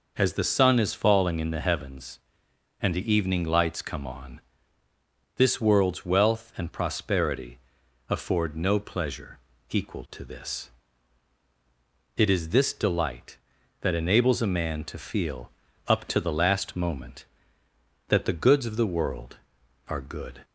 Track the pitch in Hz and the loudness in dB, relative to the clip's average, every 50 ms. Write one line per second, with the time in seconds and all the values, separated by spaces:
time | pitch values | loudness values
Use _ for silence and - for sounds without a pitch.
0 | _ _ _ - 98 92 - - 92 - - - 135 127 127 120 107 95 - - | _ _ _ 0 0 0 2 -2 -2 -2 2 4 4 6 6 4 2 0 -2 0
1 | - 107 101 98 92 87 85 80 80 80 80 78 - 90 85 76 73 67 67 67 | 4 4 6 6 4 2 0 0 -2 -2 -2 0 0 0 0 0 -2 -10 -12 -14
2 | - - - _ _ _ _ _ _ _ _ _ _ _ _ _ - 98 82 92 | -14 -16 -18 _ _ _ _ _ _ _ _ _ _ _ _ _ -2 -2 0 -2
3 | 90 113 110 107 95 92 92 90 85 80 80 85 85 82 - - - - - 76 | 0 2 2 2 2 2 0 0 0 2 2 2 2 2 -2 -6 -10 -8 -8 -6
4 | 69 65 65 67 67 65 65 - _ _ _ _ _ _ _ _ _ _ _ _ | -6 -8 -10 -10 -12 -14 -14 -16 _ _ _ _ _ _ _ _ _ _ _ _
5 | _ _ _ _ _ _ _ - 127 120 - - 113 107 104 101 95 92 87 - | _ _ _ _ _ _ _ 0 2 2 2 2 4 6 6 6 6 4 0 -4
6 | - 90 92 95 104 110 113 110 - - _ - 85 85 - - 90 82 - - | -2 2 4 4 4 4 2 -2 -8 -12 _ -6 -6 -6 -4 -4 -4 -4 -4 -6
7 | - - 104 92 85 76 71 65 64 60 62 - _ _ _ _ _ _ _ _ | -4 -2 0 0 2 0 -2 -4 -8 -14 -16 -20 _ _ _ _ _ _ _ _
8 | _ _ 101 87 - - 98 87 82 80 76 82 85 95 104 104 - - - 90 | _ _ -4 -4 -2 -2 0 0 0 -2 -4 -2 0 2 0 0 -2 -4 -6 -4
9 | 80 73 69 - 64 - - - _ _ _ _ _ _ - 101 95 - - 67 | -4 -4 -6 -10 -14 -18 -20 -20 _ _ _ _ _ _ -4 -4 -2 -4 -10 -12
10 | 65 _ - - - 64 65 67 - - - - - - _ _ _ _ _ _ | -12 _ -14 -14 -12 -12 -12 -12 -10 -10 -10 -10 -12 -16 _ _ _ _ _ _
11 | _ _ _ _ _ _ _ _ _ _ _ _ _ _ _ _ _ _ _ _ | _ _ _ _ _ _ _ _ _ _ _ _ _ _ _ _ _ _ _ _
12 | _ _ _ - 107 98 98 87 82 80 85 127 139 - - _ - 98 87 85 | _ _ _ 2 4 4 4 0 0 2 2 2 2 0 -2 _ 0 0 2 0
13 | 80 69 62 62 - - - _ _ _ _ _ _ _ _ _ - 95 85 85 | -2 -2 -4 -10 -16 -20 -20 _ _ _ _ _ _ _ _ _ -2 -2 0 0
14 | 82 87 98 120 117 127 120 101 117 101 90 87 85 82 78 78 76 - - - | 2 4 4 4 4 4 2 2 0 0 0 0 -2 -2 -4 -4 -6 -8 -12 -14
15 | - - - 104 87 76 67 62 60 - _ _ _ _ _ _ _ - 113 107 | -12 -4 -4 -2 -2 -2 -4 -8 -12 -16 _ _ _ _ _ _ _ 0 0 0
16 | - - - 107 82 85 78 78 85 92 98 95 - - - 90 90 85 78 65 | 0 -2 -2 0 0 0 0 2 4 2 2 0 -2 -6 -4 -2 -2 -2 -2 -4
17 | 67 65 - - - _ _ _ _ _ _ _ _ _ _ _ _ _ _ _ | -8 -12 -14 -16 -20 _ _ _ _ _ _ _ _ _ _ _ _ _ _ _
18 | _ _ 107 98 - - 90 80 - 123 143 143 120 113 110 110 113 98 87 85 | _ _ 0 2 2 0 -4 2 4 4 4 4 2 -4 -2 0 -2 0 0 0
19 | 80 71 64 58 58 58 - - _ _ _ _ _ _ _ _ _ - 78 71 | -2 -2 -4 -6 -10 -14 -18 -20 _ _ _ _ _ _ _ _ _ -8 -8 -6
20 | 65 69 73 76 69 64 - - - _ | -6 -8 -10 -8 -8 -10 -12 -16 -20 _